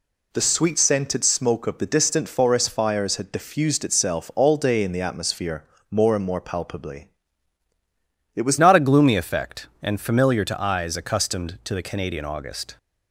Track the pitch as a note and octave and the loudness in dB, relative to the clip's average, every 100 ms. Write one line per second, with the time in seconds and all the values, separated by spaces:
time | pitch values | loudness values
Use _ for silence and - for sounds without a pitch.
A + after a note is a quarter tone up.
0 | _ _ _ - - - E3+ D3+ - C#3 | _ _ _ -4 -2 0 0 2 2 2
1 | C#3 C3 - - B2 A#2 - - G2+ D#3 | 0 -2 0 2 2 0 -2 -4 0 2
2 | - D#3+ - - B2 B2 - - A2 G#2 | 2 0 -2 2 2 4 0 0 0 0
3 | G2 - G2 G2 - - D3+ C3+ - - | -2 -4 -6 -8 -6 -2 -2 -2 -2 0
4 | F#2+ E2 - - C#3 D3+ C3+ A#2 G2 F2+ | 0 -2 -4 2 2 4 2 0 0 -2
5 | F2+ D2+ E2 - F2 D#2 _ _ _ G#2 | -4 -4 -6 -4 -6 -6 _ _ _ 2
6 | A2 G#2 F#2 F2+ - F2 E2 E2 D#2 C#2 | 4 2 -2 -6 -4 -8 -6 -10 -12 -14
7 | D2+ _ _ _ _ _ _ _ _ _ | -18 _ _ _ _ _ _ _ _ _
8 | _ _ _ - A#2 C#3 E3+ F#3+ C3 C#3+ | _ _ _ -4 -2 6 8 8 6 6
9 | C#3+ G2+ - D#2 C2 - - _ G2+ G2+ | 6 4 0 -6 -6 -14 -20 _ -6 -4
10 | - A#2 C3+ A#2 F#2 - G2+ F#2 E2+ E2+ | 0 2 4 2 -2 -4 -2 -2 -4 -6
11 | - G#2+ - F#2+ E2+ F#2 - F#2+ - G2 | -4 -2 -2 -4 -6 -10 -6 -6 -6 -6
12 | F2+ E2 D2 D2+ C2 G1+ - - _ _ | -4 -6 -6 -8 -10 -12 -14 -16 _ _
13 | _ | _